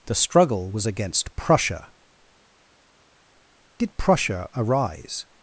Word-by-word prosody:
The -, -, -4 dB
struggle 110 Hz, -, +3 dB
was 110 Hz, +1 st, -3 dB
against 100 Hz, -5 st, -2 dB
Prussia. -, -, +1 dB, 1.9 s
Did 235 Hz, -3 st, -4 dB
Prussia 110 Hz, -, +1 dB
arise? 130 Hz, +2 st, -3 dB
110 Hz, 90 wpm, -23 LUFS, 95-155 Hz, 1.9 s, struggle